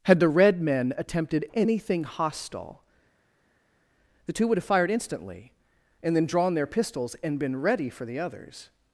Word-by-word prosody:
Had 185 -3 +7
the 170 -1 +6
red 185 +3 +6
men 135 -4 0
attempted 160 -2 -3
anything 215 -5 +1
hostile, 155 +3 -6 1.4
the - - -5
two 225 +1 +1
would 225 - +3
have 180 - -4
fired 190 -2 +3
instantly 230 +2 -6 0.5
and 165 -1 0
then 160 0 +3
drawn 175 +2 +1
their 150 -3 0
pistols 140 - -3
and 150 -4 -3
been 135 -2 -3
ready 200 - 0
for 125 +2 -11
the 120 +4 -8
others. 175 +1 -10
165 Hz, 160 wpm, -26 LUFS, 145-195 Hz, 1.4 s, Had